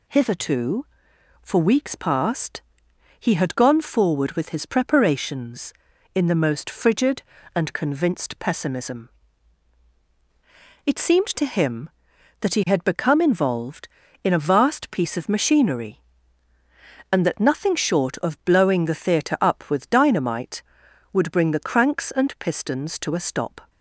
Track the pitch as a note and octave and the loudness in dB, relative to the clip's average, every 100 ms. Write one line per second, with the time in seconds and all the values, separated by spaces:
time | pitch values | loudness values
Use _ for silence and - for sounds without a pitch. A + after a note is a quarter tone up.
0 | _ C#4+ B3+ F3+ - C3 A#2+ G#3+ - _ | _ 0 0 -4 -2 -2 -2 -4 -8 _
1 | _ _ _ _ - F3+ D#3+ C#4 - - | _ _ _ _ -2 0 4 2 0 -8
2 | F3 C3+ E3+ B3+ - - _ _ _ _ | -2 0 0 -4 -10 -14 _ _ _ _
3 | _ _ - F3+ F3+ - B3 D#4 - - | _ _ 0 2 0 4 4 4 0 0
4 | F#3 C#3+ C#3 - D#3+ D#3 - B3+ B3 D4 | 0 0 -2 -4 -6 -8 -4 -4 2 4
5 | G3 C#3+ - C3+ A#2 A#2+ - _ _ _ | 4 0 -4 -8 -10 -12 -18 _ _ _
6 | _ F#3+ F3 E3+ D#3 D3 - - A3+ A3+ | _ 0 2 2 2 0 -6 0 0 2
7 | C4 C4+ _ - - F3 D#3 - D3+ C#3 | 0 -2 _ -20 -6 -4 -4 -4 -6 0
8 | F3 - - - - D#3+ D3+ B2+ - A#2+ | -2 -2 -8 -6 -6 -4 -4 -6 -8 -12
9 | A2+ _ _ _ _ _ _ _ _ _ | -14 _ _ _ _ _ _ _ _ _
10 | _ _ _ _ _ _ - _ - C#4+ | _ _ _ _ _ _ -20 _ -4 -4
11 | - F4 A4 - - - C#3 A2+ D3+ _ | 2 2 2 -4 -4 0 -2 -2 -10 _
12 | _ _ _ _ F#3+ A3 F3+ G3 - - | _ _ _ _ -2 0 0 2 0 0
13 | B3 D#4 E4 G3 C3+ A#2+ A#2+ - - _ | 2 4 4 2 0 -2 -6 -12 -20 _
14 | _ _ F#3+ F3 D3 F#3+ C4+ - - - | _ _ 0 0 4 4 4 0 -10 -4
15 | E3+ F3+ D#3 G#3 - D4+ A3 B2 A2 - | -2 -4 -4 -2 2 4 4 0 -8 -14
16 | _ _ _ _ _ _ _ _ - - | _ _ _ _ _ _ _ _ -20 -20
17 | - F#3+ F3 - A3+ D4+ G4+ E4+ - D#3+ | -2 2 2 2 0 2 -2 -2 0 0
18 | C3 - E3+ D#3 - F#3 F#3+ F#3+ D#3+ D#3 | 0 -4 -6 -4 2 4 4 2 0 -2
19 | - E3 - - F#3 - - C#3+ - D3+ | 0 0 0 0 0 0 -4 -4 2 2
20 | D4+ G3 B2+ A#2 B2+ - _ _ _ _ | 4 2 0 -4 -8 -14 _ _ _ _
21 | _ F#3+ E3+ F3+ E3 D3+ - A#3+ C4 C#4+ | _ -2 0 0 0 0 0 2 2 0
22 | - - C4+ - - - - C3 D3+ - | -6 -2 -2 -2 -8 -6 -6 -6 -6 -6
23 | - E3+ - - A#2 - - _ | -6 -6 -4 -6 -6 -10 -20 _